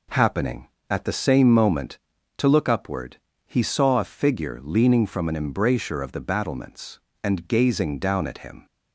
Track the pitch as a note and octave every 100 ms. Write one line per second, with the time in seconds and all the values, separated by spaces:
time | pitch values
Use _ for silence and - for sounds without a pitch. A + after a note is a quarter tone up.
0 | _ C3+ A2+ - C2+ A#1+ - _ _ G2
1 | - - - C3+ B2+ A#2 G#2+ D2+ B1 -
2 | _ _ _ - C#3 D3 C#3+ A#2 - C2+
3 | B1 - _ _ _ B2+ - - C3+ B2
4 | G2 - D3 A2 D2 A#1+ C#2 F#2 B2 B2
5 | G#2+ F#2+ E2 D#2+ D2 C#2 A2 B2 - D2+
6 | C2+ D2 C2 G2 F#2 C2+ G1+ - - -
7 | _ _ G2+ F#2 - A2+ B2+ G2 E2 C#2
8 | F#2+ G2 D2 - - - _ _ _